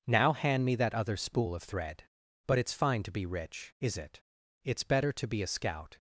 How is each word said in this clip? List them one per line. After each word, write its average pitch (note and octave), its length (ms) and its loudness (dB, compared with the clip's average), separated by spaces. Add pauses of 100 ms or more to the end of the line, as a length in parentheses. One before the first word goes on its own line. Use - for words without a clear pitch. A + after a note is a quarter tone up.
Now B2 260 6
hand C3+ 320 2
me B2+ 100 4
that A#2 180 2
other A2 240 0
spool G2+ 360 0
of E2+ 100 -6
thread." D#2+ 440 -6 (420)
"But C3 120 4
it's B2 160 -2
fine B2+ 300 0
to F#2+ 80 -6
be G2 140 -4
rich, F2 560 -8
is A#2+ 160 -2
it?" D2 240 -12 (420)
"It's - 200 -2
better C#3+ 300 2
to - 140 -4
be G#2+ 160 -2
a F2+ 40 -2
scout. - 520 -6 (160)